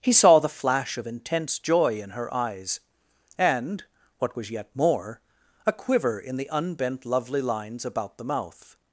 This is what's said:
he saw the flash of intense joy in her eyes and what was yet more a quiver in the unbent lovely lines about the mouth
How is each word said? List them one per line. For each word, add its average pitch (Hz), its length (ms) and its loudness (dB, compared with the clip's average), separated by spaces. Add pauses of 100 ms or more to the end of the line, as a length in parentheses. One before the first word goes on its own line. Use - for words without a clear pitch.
he 254 100 0
saw 175 280 10
the 147 100 0
flash - 480 -2
of 117 80 -8
intense 120 540 -6
joy 156 440 2
in 98 100 -12
her 120 220 -8
eyes 104 480 -4 (560)
and 165 460 0 (360)
what - 180 -2
was 107 120 -8
yet 107 260 -10
more 123 460 0 (460)
a 214 60 2
quiver 143 460 0
in 127 180 -8
the 135 140 -6
unbent 147 540 -4
lovely 123 360 -2
lines 113 440 -6
about 107 320 -6
the 117 80 -14
mouth 123 520 -8 (160)